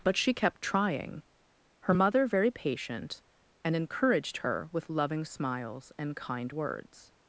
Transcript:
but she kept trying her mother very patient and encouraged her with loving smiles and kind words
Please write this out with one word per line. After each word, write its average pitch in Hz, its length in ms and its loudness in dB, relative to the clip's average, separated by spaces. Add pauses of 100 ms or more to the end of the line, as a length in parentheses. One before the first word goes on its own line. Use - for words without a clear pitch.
but 190 140 4
she - 160 2
kept - 280 0
trying 196 600 0 (580)
her - 120 4
mother 202 360 6
very 208 240 4
patient - 720 -6 (420)
and 165 120 2
encouraged 165 600 0
her 123 340 -2
with 165 180 -4
loving 156 340 -2
smiles 123 760 -6
and 147 180 -4
kind 123 360 -6
words - 600 -8 (180)